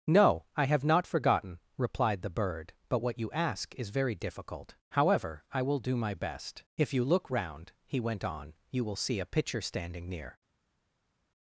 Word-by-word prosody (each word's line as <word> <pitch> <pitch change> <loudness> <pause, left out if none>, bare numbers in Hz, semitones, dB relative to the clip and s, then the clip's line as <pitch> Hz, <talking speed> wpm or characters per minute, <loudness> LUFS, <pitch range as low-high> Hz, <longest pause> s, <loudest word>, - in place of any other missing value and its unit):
"No, 200 +6 +7
I 145 - +4
have 145 0 +3
not 160 +4 +5
forgotten," 95 - +2 0.2
replied 105 -4 +1
the 100 - -4
bird, 90 -4 -3 0.2
"but 125 -3 +2
what 120 -1 -2
you 110 -2 -3
ask 165 +2 -1
is 120 -6 -5
very 130 +1 0
difficult. - - -9 0.2
However, 80 -1 +3
I 130 - 0
will 140 +2 +1
do 130 +1 -1
my 110 -4 -1
best. - - -7
If 150 -2 +2
you 125 -2 +3
look 175 +7 +2
round," 85 - -3
he 135 - -2
went 115 -4 -3
on, 80 -3 -5 0.2
"you 125 -2 0
will 105 -3 -4
see - - 0
a - - -2
pitcher - - -1
standing 85 +1 -5
near. 85 -6 -8
115 Hz, 185 wpm, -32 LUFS, 90-135 Hz, 0.2 s, No